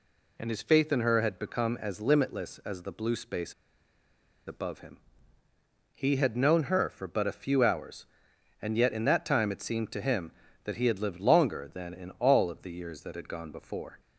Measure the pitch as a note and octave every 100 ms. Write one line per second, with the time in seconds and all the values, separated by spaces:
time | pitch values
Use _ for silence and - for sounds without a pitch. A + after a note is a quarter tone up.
0 | _ _ _ - A#2 A2 - D#3 D#3 C3
1 | A#2 A#2 A2 F#2 G#2 - A#2 A#2+ G#2+ F#2
2 | A2 D3+ B2+ G2+ F2 - A2 F#2 F2 F2
3 | A2+ A#2+ - F2+ E2+ - _ _ _ _
4 | _ _ _ _ - D#2 F#2 D#2+ E2 D2+
5 | _ _ - _ _ _ _ _ _ _
6 | C3+ C3+ C3+ A2+ C#3 E3 C3 F#3 E2+ -
7 | F#2 G#2+ G2+ - - C#3 A#2 E2+ C#2 -
8 | - _ _ _ _ _ G#2+ A2 B2 A2
9 | A#2 E3 - C3 G#2+ G2 - A2+ A2 G#2+
10 | A2+ A2 E2 - - _ - G#2 A#2+ G2
11 | G#2 E2+ G2+ E3+ C3+ D2+ C#2 F2+ F2 F2
12 | F2+ - B2+ C3 F2+ E2 F#2 F2 E2+ D#2
13 | F2+ E2+ D#2 E2+ D#2+ D#2 - G2 D2 -
14 | _